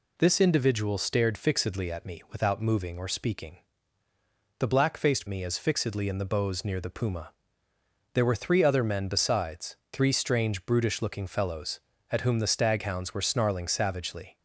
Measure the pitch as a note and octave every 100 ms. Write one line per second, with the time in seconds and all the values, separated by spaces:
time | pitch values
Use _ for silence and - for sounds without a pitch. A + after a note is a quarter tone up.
0 | _ _ F3 - F#3 D#3 C3 A2+ G#2 G2+
1 | - B2 A#2 A2 - - G#2+ F#2+ F2+ E2
2 | F#2+ E2+ - - G#2 G2+ A2 A2 F2+ F2
3 | F#2 - A#2+ G2+ D#2 F2 _ _ _ _
4 | _ _ _ _ _ _ A2+ C3 D#3 -
5 | D3+ C3+ - G2 F2+ - - D3 A#2 G#2
6 | G2+ F#2+ F#2+ G#2 G2 F#2 G#2 F#2+ F2+ -
7 | A2 F2 D#2 _ _ _ _ _ _ _
8 | _ - B2 A#2 - F3+ D3+ C3 A2+ G2+
9 | G2 - - A2+ E2 D#2+ - - _ -
10 | C3+ C3 - A#2+ A2+ F#2+ - A#2+ A2+ -
11 | A2 - F#2+ - F#2+ D#2+ D2+ - _ _
12 | _ A#2 A2+ A#2 G#2 - A2+ G#2+ G#2 F2+
13 | F#2 G2+ - B2+ G#2+ F#2 F2 - G#2 F2+
14 | - E2+ - _